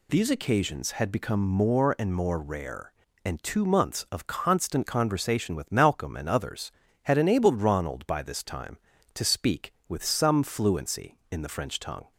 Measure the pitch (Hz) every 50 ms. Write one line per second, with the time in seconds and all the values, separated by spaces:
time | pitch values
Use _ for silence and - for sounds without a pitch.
0 | _ _ 139 170 220 262 277 - - - 117 101 90 - 78 69 64 - - -
1 | 117 101 101 107 - - 110 101 98 95 95 98 104 113 120 127 135 139 - -
2 | 113 95 90 90 90 90 87 82 73 71 76 73 69 65 57 50 50 - _ _
3 | _ _ _ _ _ 98 85 76 - - - 214 208 185 190 196 127 - - -
4 | - _ - - - - - - - 175 185 180 - - - 139 117 - - 120
5 | 117 110 98 92 - - 117 120 - - 87 76 71 _ 101 117 151 151 - -
6 | - 69 55 - 71 80 107 127 - - - - - - _ _ _ _ _ _
7 | _ - 143 143 156 180 226 269 226 202 135 104 101 107 101 95 85 78 65 64
8 | - - 82 76 69 67 - - - - - 67 62 - - - _ _ _ _
9 | _ _ _ - 110 - - - - 123 85 - - - _ _ _ _ 85 80
10 | - - - - 160 156 151 147 135 - - - 110 104 92 73 65 - - -
11 | 50 - _ _ _ _ 90 82 76 - - - 71 69 - - - - - -
12 | - _ _